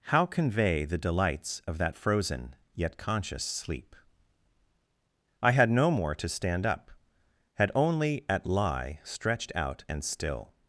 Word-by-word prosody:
How - - +5
convey 110 - +1
the 90 +4 -2
delights 90 -2 -1
of 80 - -5
that 80 -1 -1
frozen, 75 - -1 0.2
yet - - -3
conscious 110 -2 -3
sleep! - - -5 1.5
I 125 - +7
had 125 -3 +7
no 135 +8 +6
more 80 - 0
to 85 - -5
stand 90 0 -2
up! - - -1 0.6
had 105 -1 +3
only 150 -1 +2
at 95 -1 +1
lie 75 -7 -1
stretched 115 +1 -3
out 70 -6 -3
and 75 -1 -5
still! 75 - -4
95 Hz, 140 wpm, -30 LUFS, 80-120 Hz, 1.5 s, I